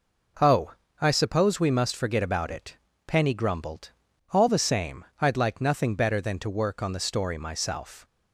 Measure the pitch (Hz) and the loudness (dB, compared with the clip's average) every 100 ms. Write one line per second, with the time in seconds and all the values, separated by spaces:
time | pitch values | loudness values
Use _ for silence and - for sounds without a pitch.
0 | _ _ _ - 147 110 76 - _ _ | _ _ _ 2 4 4 2 -16 _ _
1 | 151 139 156 156 202 - 160 123 123 - | 0 2 2 2 2 2 0 2 0 -2
2 | 120 110 98 92 82 - - - _ _ | -2 0 0 -2 -2 -8 -14 -20 _ _
3 | - 160 147 107 110 87 78 78 - _ | -2 2 2 0 -2 -2 -6 -12 -16 _
4 | _ _ _ 190 240 214 - 113 85 - | _ _ _ 2 4 2 2 0 -2 -10
5 | - _ 147 127 117 - 135 147 127 101 | -18 _ 0 2 -2 0 -2 0 -2 0
6 | 110 107 101 95 110 98 107 - 98 92 | 0 0 -2 -4 -4 -2 -2 -2 -6 -4
7 | - 113 92 80 80 80 - 85 - - | -4 -2 -2 -4 -6 -6 -6 -6 -10 -20
8 | _ _ _ | _ _ _